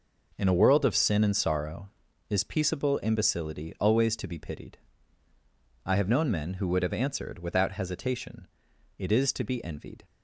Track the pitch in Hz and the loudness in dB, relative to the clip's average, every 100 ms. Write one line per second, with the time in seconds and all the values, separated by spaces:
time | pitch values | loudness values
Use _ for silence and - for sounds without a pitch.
0 | _ _ _ - 98 87 113 147 131 - | _ _ _ 0 2 6 6 6 4 2
1 | - 104 104 101 - 76 76 87 98 _ | 2 4 2 2 0 0 -2 -8 -12 _
2 | _ _ _ 104 - 151 151 143 143 139 | _ _ _ -4 -2 -2 -2 0 0 0
3 | 110 107 - - 78 78 80 - 104 113 | 0 0 0 -2 -4 -6 -8 0 2 4
4 | 113 - 85 85 - 78 - - _ _ | 2 -2 -6 -8 -8 -8 -10 -16 _ _
5 | _ _ _ _ _ _ _ _ 95 95 | _ _ _ _ _ _ _ _ -2 0
6 | 95 127 160 85 78 92 92 90 87 92 | 2 2 2 0 -2 -2 0 2 0 0
7 | 135 - - - 85 92 95 92 90 92 | -2 -4 -8 -6 -2 0 0 -2 -6 -4
8 | 127 127 - - 87 _ _ _ _ - | -4 -4 -8 -16 -18 _ _ _ _ -8
9 | 90 113 139 - 113 127 - 76 - - | 0 2 0 -2 -4 -4 -4 -8 -10 -16
10 | - _ | -20 _